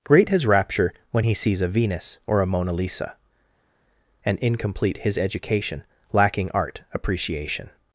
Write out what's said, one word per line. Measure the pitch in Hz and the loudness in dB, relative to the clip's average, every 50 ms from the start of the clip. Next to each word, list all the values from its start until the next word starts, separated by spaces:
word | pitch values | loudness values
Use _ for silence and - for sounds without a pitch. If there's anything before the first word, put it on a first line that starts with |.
| _ | _
Great | - 143 170 214 208 | 8 6 6 6 4
his | 190 180 147 | 2 2 4
rapture | 110 101 98 95 - - - 92 82 - - _ _ | 4 4 4 4 0 0 0 0 0 -2 -8 _ _
when | - 117 117 | -2 0 2
he | 117 104 | 2 0
sees | - - 113 98 92 | 2 2 0 2 2
a | 92 87 | 0 0
Venus | 95 113 117 104 92 80 - - - _ _ | 2 0 0 0 -2 -4 -8 -14 -18 _ _
or | - 107 101 | 0 2 2
a | 95 | 2
Mona | 92 95 90 90 92 | 2 0 -2 -2 -2
Lisa; | 87 85 92 90 - - - - - _ _ _ _ _ _ _ _ _ _ _ _ _ _ _ _ _ _ _ _ _ _ | -2 -2 -2 -4 -4 -6 -6 -8 -10 _ _ _ _ _ _ _ _ _ _ _ _ _ _ _ _ _ _ _ _ _ _
And | 101 98 - | -4 -2 0
incomplete | 127 120 117 110 - 104 95 - 110 98 - - | 0 -2 -2 -2 -2 -6 -2 0 -2 -2 -2 -2
his | - 107 101 | -2 -2 -2
education | - 92 98 - 90 - - 110 104 - - 78 71 - _ _ _ _ _ - | 0 -2 -2 -4 -6 -4 -2 -2 -2 -2 -6 -10 -10 -14 _ _ _ _ _ 2
Lacking | 101 101 98 - 104 92 92 | 2 2 4 2 -4 -6 -2
Art | - 101 82 - - - - _ - | -2 -2 -2 -2 -8 -16 -20 _ -10
Appreciation. | - - - 95 85 - - 82 73 76 73 - - - - _ _ _ _ | -6 -4 -4 -4 -4 -4 -6 -6 -6 -6 -8 -8 -10 -10 -14 _ _ _ _